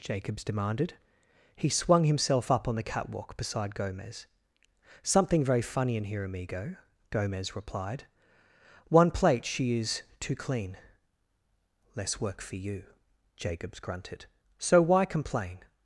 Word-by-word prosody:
Jacobs 105 +1 -6
demanded. 110 - -2 0.6
He 160 - 0
swung 175 +2 +6
himself 140 -5 +3
up 130 -2 +2
on 120 - 0
the 115 - -3
catwalk - - -7
beside 105 -1 -4
Gomez. 100 +3 -8 0.8
"Something 175 -6 +4
very 130 -3 +3
funny 125 +1 -1
in 110 - -3
here, 100 0 -5
amigo," 95 - -8 0.4
Gomez 100 -3 -3
replied. - - -7 0.8
"One 170 +1 +9
plate 160 -12 +3
she 120 -4 0
is 110 0 -1 0.2
too 140 - -3
clean." 115 -9 -5 1.2
"Less - - -3
work - - -5
for - - -9
you," 100 0 -8 0.5
Jacobs 85 - -7
grunted. 90 0 -10 0.3
"So 175 -1 +7
why 185 +3 +6
complain?" 130 - -4
115 Hz, 130 wpm, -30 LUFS, 100-150 Hz, 1.2 s, One